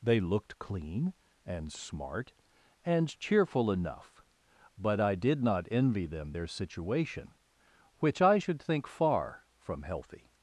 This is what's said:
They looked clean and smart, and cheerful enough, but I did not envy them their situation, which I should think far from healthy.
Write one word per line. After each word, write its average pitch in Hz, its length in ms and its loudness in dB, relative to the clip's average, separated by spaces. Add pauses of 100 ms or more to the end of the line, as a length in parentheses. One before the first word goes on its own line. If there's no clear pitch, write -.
They 117 180 4
looked 95 400 -2
clean 101 540 -4 (320)
and 80 260 -8
smart, 78 600 -8 (520)
and 165 240 2 (120)
cheerful 147 500 2
enough, 87 520 -4 (560)
but 104 220 0
I 101 160 2
did 131 280 0
not 98 260 2
envy 113 360 2
them 76 280 -8
their 85 160 -6
situation, 101 840 -4 (680)
which 156 220 2
I 202 180 8
should 175 240 -2
think 151 260 -2
far 117 600 0 (120)
from 80 260 -8
healthy. - 460 -10 (120)